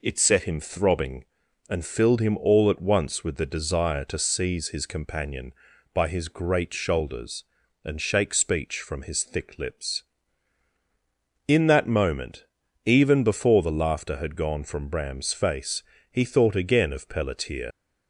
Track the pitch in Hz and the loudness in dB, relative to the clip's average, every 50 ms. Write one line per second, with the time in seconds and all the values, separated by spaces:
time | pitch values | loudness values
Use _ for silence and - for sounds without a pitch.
0 | - - - - - - 107 90 - - 80 76 - - - 85 101 95 85 76 | -4 -4 0 2 4 4 4 2 2 -2 -4 -4 -6 -10 -4 2 4 4 4 2
1 | 69 65 65 65 - _ _ _ _ _ _ _ _ - 101 90 80 - - - | 0 -6 -6 -12 -16 _ _ _ _ _ _ _ _ -8 -6 -6 -6 -6 0 2
2 | 113 117 123 113 110 107 104 - - - 104 107 107 104 98 - 82 95 104 95 | 4 4 4 2 2 -2 -2 0 2 4 4 6 6 4 2 0 0 2 2 2
3 | 76 - - - - 82 71 - 80 67 82 80 78 78 90 85 85 85 76 69 | 0 -2 -6 -6 -6 -6 -4 -4 -6 -4 -4 -6 -4 -2 0 0 0 0 -2 -4
4 | 67 - - - - - - - 92 92 90 85 78 - - 76 - - - 85 | -6 -6 -6 -4 -2 -2 0 0 -2 -2 -2 -4 -6 -8 -8 -8 -8 -6 -6 -8
5 | 73 - - 78 71 71 69 65 64 64 - _ _ _ _ _ _ _ _ 92 | -8 -6 -6 -6 -6 -6 -8 -10 -10 -12 -16 _ _ _ _ _ _ _ _ -2
6 | 85 78 92 90 82 80 _ - 87 85 92 90 87 - - - - - 87 82 | -2 0 -2 -6 -6 -8 _ -6 -2 0 0 0 -2 -4 -6 -6 -2 0 0 0
7 | 78 69 65 58 57 60 - - _ _ _ _ _ _ _ _ _ - 78 78 | 0 -2 -6 -10 -10 -10 -12 -14 _ _ _ _ _ _ _ _ _ -10 -8 -6
8 | - - - 101 104 - - - - - 95 80 64 _ - - - - 78 69 | -4 -2 0 0 0 0 0 -2 0 0 0 -2 -2 _ -10 -10 -8 -8 -10 -10
9 | 67 - 76 - - _ - 78 - - - - 69 64 _ _ - - - - | -8 -6 -6 -6 -6 _ -6 -6 -6 -6 -10 -8 -8 -8 _ _ -10 -8 -8 -8
10 | _ _ _ _ _ _ _ _ _ _ _ _ _ _ _ _ _ _ _ _ | _ _ _ _ _ _ _ _ _ _ _ _ _ _ _ _ _ _ _ _
11 | _ _ _ _ _ _ _ _ _ - 147 160 160 156 151 147 - - 117 107 | _ _ _ _ _ _ _ _ _ 2 4 6 6 6 6 6 4 4 2 4
12 | 101 87 76 67 64 - - - _ _ _ _ _ _ _ _ _ 110 120 135 | 4 2 0 -2 -6 -10 -14 -20 _ _ _ _ _ _ _ _ _ 4 6 6
13 | 143 135 143 139 117 110 101 - - 123 113 101 82 82 78 78 80 80 78 73 | 8 6 6 4 4 2 0 2 4 6 6 6 6 2 0 0 0 0 0 -2
14 | - - 76 69 85 76 76 80 80 76 76 73 73 - - 73 71 69 76 80 | -4 -8 -6 -6 -6 -6 -4 -4 -4 -2 -2 -4 -6 -6 -8 -8 -6 -4 -4 -4
15 | 73 69 67 67 - - - - 104 90 73 67 - - - - _ _ _ _ | -4 -6 -8 -6 -6 -6 -2 0 0 -2 -2 -2 -6 -8 -8 -8 _ _ _ _
16 | _ _ _ 127 127 - - 139 120 110 95 98 90 92 123 120 95 73 67 67 | _ _ _ -2 -2 2 4 4 4 4 2 0 0 2 2 2 2 0 -2 -8
17 | - _ - 82 73 65 64 - - - 71 64 60 58 - _ _ _ _ _ | -10 _ -6 -4 -4 -4 -6 -8 -8 -8 -8 -8 -8 -10 -12 _ _ _ _ _
18 | _ | _